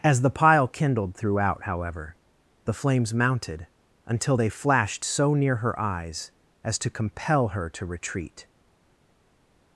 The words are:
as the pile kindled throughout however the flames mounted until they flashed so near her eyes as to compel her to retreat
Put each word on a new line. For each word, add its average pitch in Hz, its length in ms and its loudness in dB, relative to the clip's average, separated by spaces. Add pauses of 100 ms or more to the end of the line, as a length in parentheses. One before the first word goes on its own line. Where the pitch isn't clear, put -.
as 139 180 4
the 131 100 4
pile 156 360 6
kindled 113 480 -2
throughout 101 480 0
however 85 540 -6 (480)
the 110 80 -2
flames 123 400 0
mounted 117 540 -2 (400)
until 117 280 2
they 117 140 2
flashed 123 560 0
so 147 300 2
near 139 240 2
her 113 200 -2
eyes 85 540 -6 (320)
as - 160 -4
to - 120 -4
compel 120 580 -2
her 87 220 -6
to - 160 -10
retreat - 600 -8 (1300)